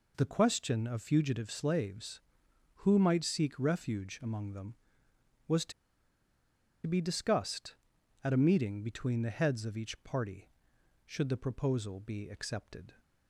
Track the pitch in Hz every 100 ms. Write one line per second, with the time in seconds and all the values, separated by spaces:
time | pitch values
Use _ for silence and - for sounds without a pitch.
0 | _ - 131 - 233 - - 113 117 117
1 | - 151 143 117 107 - 143 170 101 98
2 | - - _ _ _ _ _ - 190 202
3 | 190 170 - - 147 - 135 170 - 104
4 | 95 - 120 110 101 98 98 - _ _
5 | _ _ _ _ - 165 - - _ _
6 | _ _ _ _ _ _ _ _ 160 180
7 | 175 - - 190 98 - - _ _ _
8 | _ _ 135 131 151 190 107 101 110 -
9 | 131 117 117 - 156 123 110 107 113 -
10 | - 135 107 95 - _ _ _ _ _
11 | _ - 139 127 135 - 139 127 104 95
12 | 107 104 104 101 - 107 _ - 92 -
13 | _ _